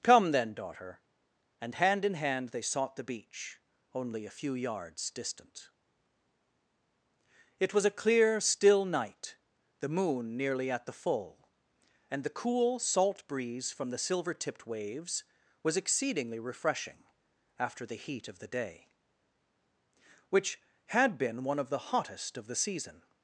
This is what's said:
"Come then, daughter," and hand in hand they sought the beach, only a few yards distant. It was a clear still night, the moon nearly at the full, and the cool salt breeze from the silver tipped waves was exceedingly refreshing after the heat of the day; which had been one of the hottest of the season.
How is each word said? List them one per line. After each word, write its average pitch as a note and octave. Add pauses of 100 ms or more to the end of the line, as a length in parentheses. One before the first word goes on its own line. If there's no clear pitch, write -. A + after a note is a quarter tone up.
"Come A3+
then, A#2
daughter," F#2 (580)
and A#2+
hand F#3+
in G3+
hand C3
they A#2+
sought C3
the C3+
beach, - (320)
only A#2
a G2
few C#3
yards G#2
distant. - (1900)
It F#3
was G3+
a G#3
clear A3
still G3+
night, C3 (420)
the C#3
moon C#3+
nearly C3
at B2
the B2+
full, A2 (600)
and C#3
the D3
cool A#3+
salt -
breeze B2
from B2+
the B2
silver F3
tipped -
waves A2+ (360)
was D#3+
exceedingly D#3
refreshing - (540)
after A#2+
the A2
heat A#2
of G2+
the A2
day; G#2 (1400)
which - (240)
had A3+
been A#2+
one C#3+
of C3
the C3+
hottest -
of G#2
the A#2+
season. - (220)